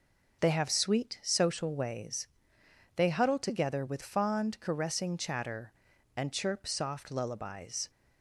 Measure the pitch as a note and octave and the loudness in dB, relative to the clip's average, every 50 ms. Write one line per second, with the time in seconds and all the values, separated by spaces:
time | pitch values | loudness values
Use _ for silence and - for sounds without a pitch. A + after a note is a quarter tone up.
0 | _ _ _ _ _ _ _ _ - E3 D#3 D#3+ D3+ C#3 - - - - G#3 A#3 | _ _ _ _ _ _ _ _ 4 4 4 4 2 2 2 0 4 4 4 2
1 | B3 - - - - - - - F3+ E3+ E3 - E3+ D#3+ D3+ C#3 B2+ A#2 A#2 A2+ | 2 -2 -10 -8 -2 -2 4 4 4 4 2 0 -4 -2 0 -2 -2 -2 -4 -8
2 | G#2+ - - - - _ _ _ _ _ _ _ _ - - - - _ _ - | -8 -6 -8 -8 -8 _ _ _ _ _ _ _ _ -20 -20 -20 -20 _ _ 4
3 | F3 F3 D#3 E3+ B3 C4 C#4 C4+ - - A#3 F3+ D3+ C#3 C#3 C#3 C3+ C3 C#3 C#3 | 4 4 6 4 4 4 4 2 0 -2 0 0 0 2 2 -2 -2 -2 -4 -6
4 | - - - G3+ G3+ G#3 G#3+ G#3+ G#3+ A3 G#3+ - - - D#3 D3+ D#3 E3 - - | -6 -2 0 2 2 2 2 0 0 -2 -4 -4 -4 -2 -2 0 -2 -2 -2 -2
5 | F#3 F3+ F3 E3+ - - C#3+ B2 A#2+ B2 A2+ A2 A2+ - _ _ _ _ _ _ | -2 -2 -2 -2 -2 -4 -2 -4 -4 -4 -6 -8 -10 -12 _ _ _ _ _ _
6 | _ _ _ - C#3 C#3+ - - - F#3+ G3 G3 - - - - D3+ C#3 C#3+ C#3+ | _ _ _ -4 -4 -2 -2 -2 -2 -2 -2 -2 -6 -6 -4 -2 -2 -4 -4 -8
7 | - - C3+ C3 B2 A#2+ A#2+ A2 A2 G2 G2 G2 E2+ G#2+ - - - - _ _ | -10 -6 -4 -2 -2 -2 -4 -6 -8 -10 -10 -10 -12 -8 -6 -6 -6 -6 _ _
8 | _ _ _ _ | _ _ _ _